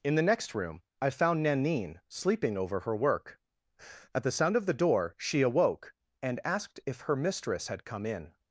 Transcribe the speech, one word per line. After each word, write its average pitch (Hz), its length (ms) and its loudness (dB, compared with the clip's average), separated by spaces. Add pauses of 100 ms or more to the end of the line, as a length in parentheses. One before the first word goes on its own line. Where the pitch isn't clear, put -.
In 147 120 2
the 156 60 4
next 196 340 0
room 85 260 -4 (200)
I 139 80 2
found 165 340 2
Nanine 135 640 0
sleeping 170 500 0
over 95 240 -2
her 113 140 -2
work. 110 440 -2 (760)
At 123 80 0
the 131 80 2
sound 170 240 2
of 226 100 2
the 185 80 2
door, 117 440 2
she - 240 0
awoke 127 520 2 (280)
and 127 220 -4
asked - 420 -4
if 131 160 -6
her 147 140 0
mistress 135 540 -2
had 95 180 -8
come 104 200 -8
in. 87 280 -6 (180)